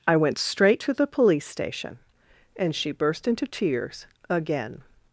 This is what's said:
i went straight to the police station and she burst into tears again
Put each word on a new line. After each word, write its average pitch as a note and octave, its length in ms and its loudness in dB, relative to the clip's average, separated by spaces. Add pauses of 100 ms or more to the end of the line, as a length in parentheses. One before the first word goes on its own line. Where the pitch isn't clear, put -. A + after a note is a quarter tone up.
i E3 100 4
went D3+ 200 2
straight - 440 2
to C#4 120 -2
the C#4+ 140 0
police G3 400 2
station - 520 -8 (580)
and E3+ 180 -2
she D3 180 -4
burst D3+ 340 0
into A#3 200 0
tears - 600 -4 (220)
again D#3 540 -2 (300)